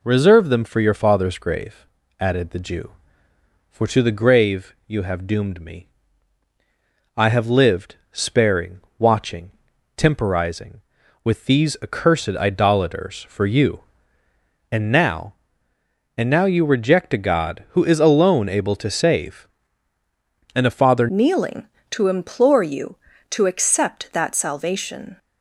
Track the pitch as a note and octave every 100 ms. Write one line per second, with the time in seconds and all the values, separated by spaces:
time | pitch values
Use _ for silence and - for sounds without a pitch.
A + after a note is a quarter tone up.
0 | A2+ B2+ D#3+ A3+ E3+ A#2+ A2+ A2+ G#2+ G2+
1 | G#2+ G2+ F2+ - F2 D#2 - - _ _
2 | _ _ F#2+ F2+ F2 F2 F2+ F2 E2 -
3 | _ _ _ _ _ _ _ _ A2 C3+
4 | A#2 G#2 A#2 B2+ G#2 F#2+ - _ _ G#2+
5 | F#2 F2+ F#2 G#2+ G2+ E2+ E2 F2 _ _
6 | _ _ _ _ _ _ _ _ _ _
7 | _ - A2 A#2+ A2+ B2 C3 F2+ - -
8 | _ - - B2 A2 F#2 F2+ F#2 _ _
9 | A2+ G#2+ - E2+ F2 _ _ _ _ -
10 | D#3 D3 G#2 F2 E2+ E2+ - - _ _
11 | _ _ A2+ A2 - C#3 D#3 - - -
12 | E3+ E3 - F#2 G2+ F#2+ G2+ G2+ F2 -
13 | - - - - G2+ B2 C3 - _ _
14 | _ _ _ _ _ _ _ A2 G#2+ C3+
15 | D3+ E2 F2+ _ _ _ _ _ _ _
16 | _ - A#2 D#3 G3 F3 D3+ C3 A2 F3
17 | - A2 F#2+ E2 E2 E2+ - F3+ D3+ D#3
18 | D#3 D3 F#3 D#3 G2+ G2+ G2+ G2+ G#2+ -
19 | E3+ A#2 D2 - _ _ _ _ _ _
20 | _ _ _ _ _ B2+ B2 - C3 B2
21 | A#2+ F#3+ C4+ F4+ - - - _ _ -
22 | G3 F#3 F3 - B3+ C#4 E3+ C3+ C#3+ -
23 | _ _ _ - F#3+ - - - A3 _
24 | - E3+ D#3+ - E3 C#3+ E3 F#3+ - -
25 | - F3+ _ _